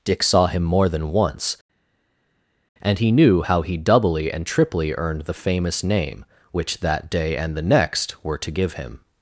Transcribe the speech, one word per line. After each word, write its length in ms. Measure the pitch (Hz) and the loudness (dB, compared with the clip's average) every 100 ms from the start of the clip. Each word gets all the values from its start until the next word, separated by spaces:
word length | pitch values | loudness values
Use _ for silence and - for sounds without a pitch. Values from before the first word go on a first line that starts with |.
Dick 200 | - 90 | -2 0
saw 240 | - 95 90 | 4 4 4
him 160 | 87 | 0
more 260 | 82 90 95 | 0 2 2
than 220 | 80 78 | 0 -2
once, 460 | 92 104 - - - _ _ _ _ _ _ _ _ _ _ _ _ | 0 -2 -2 -6 -6 _ _ _ _ _ _ _ _ _ _ _ _
and 160 | 101 101 | -2 2
he 140 | 113 | 2
knew 300 | 120 151 90 | 6 6 4
how 220 | - 90 | 2 0
he 140 | 85 85 | 0 -2
doubly 560 | 78 120 104 78 78 | 4 4 4 0 -2
and 140 | 80 82 | -6 -2
triply 480 | - 160 85 78 | 0 2 2 -2
earned 280 | - 82 78 | -2 -4 -4
the 120 | 76 | -6
famous 500 | 85 98 90 87 - | -4 -2 0 0 -2
name 400 | 92 104 73 - - _ _ | 0 0 -2 -8 -20 _ _
which 300 | 87 80 - | -6 -4 -4
that 280 | 82 78 - | -2 -2 -2
day 280 | 87 80 67 | -2 -2 -2
and 200 | 80 76 | -4 -4
the 60 | |
next 600 | 82 139 - - - - | 2 2 2 -2 -6 -8
were 140 | 78 76 | -8 -6
to 120 | - | -6
give 240 | 80 92 | -2 -2
him. 260 | - 64 58 _ _ | -4 -12 -14 _ _